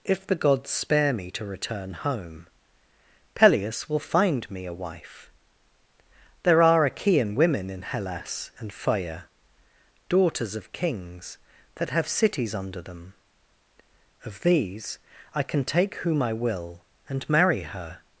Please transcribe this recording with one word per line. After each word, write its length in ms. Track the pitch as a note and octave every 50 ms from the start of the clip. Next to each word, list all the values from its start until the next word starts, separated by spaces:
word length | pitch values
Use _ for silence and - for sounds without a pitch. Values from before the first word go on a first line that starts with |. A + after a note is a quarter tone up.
| _
If 220 | - F#3+ - -
the 100 | - F#3+
gods 340 | D#3 - C#3+ C#3 B2+ C3 -
spare 420 | - - - _ D3+ D3+ D3 C#3+ B2+
me 160 | G#2 F2+ F2+
to 140 | - - A2
return 480 | G2+ G2 F#2 - - A2+ G2+ F#2+ F#2+ F2+
home, 540 | - - C#3+ C3+ G#2+ F2+ E2 D#2+ E2 E2+ _ _ _ _ _ _ _ _ _ _ _ _ _ _ _ _ _ _
Peleus 520 | - A3 G3+ D3 G#2 G2 A2 A#2 - -
will 120 | - D3+ D3
find 500 | - - - F3 G#3 F#3+ D3+ A#2+ - -
me 160 | G2 F#2 F#2
a 80 | F2+ F2
wife; 580 | F2 F2+ E2+ E2 E2 - - - - - - _ _ _ _ _ _ _ _ _ _ _ _ _ _ _ _ _ - - - _ _ -
there 200 | F3+ E3 E3 E3
are 220 | E3 E3 E3 D3+
Achaean 500 | C#3 D#3+ - - G3+ F#3 C3+ A#2 G#2 G#2
women 340 | A#2 D#3+ F3 D3 G2+ F#2 F#2+
in 140 | F#2+ F#2 F#2
Hellas 680 | - - A#2+ G2+ F#2 F2+ E2+ - - - - - - _
and 140 | - A2+ G#2
Phthia, 540 | - - - C#3+ A#2 G2+ F2+ E2 D#2+ F2+ F2 _ _ _ _ _ _ _ _ _ _ _ _ _ _ _ _ _
daughters 460 | F3+ F#3+ F#3+ E3 - - B2 G2 G2
of 160 | G#2+ - -
kings 640 | - - F#3 E3+ B2+ G2 F2+ F2 F2 F2+ - - - _ _ _ _ - _ _ _
that 160 | - F3 -
have 160 | C3 E3 D3+
cities 480 | - - - A3+ G#3 - - A#2+ G#2 G#2+
under 260 | G2+ F#2+ F#2+ F2+ F#2
them; 320 | E2 - F2+ E2+ E2 F#2 G2 _ _ _ _ _ _ _ _ _ _ _ _ - _ _ _ _ _ _ _ _ -
of 160 | A#2 G2 -
these 560 | - F3 F3+ D#3 A2 F2+ F#2+ A2 - - - - _ _ - - - - -
I 100 | - -
can 200 | - - D3 C3
take 320 | - - E3+ F#3+ G3 -
whom 260 | - - E3+ D#3+ D3
I 120 | B2+ A2+ A2+
will 500 | A2+ A#2+ A#2+ G#2 F2+ E2+ E2+ E2+ E2+ _ _ _ _ _
and 220 | - C3+ C3+ - -
marry 320 | D3+ D#3 F3+ F#3 C#3+ G2
her. 400 | D#2 D2 - F#2+ E2+ E2 F#2 - _ _ _ _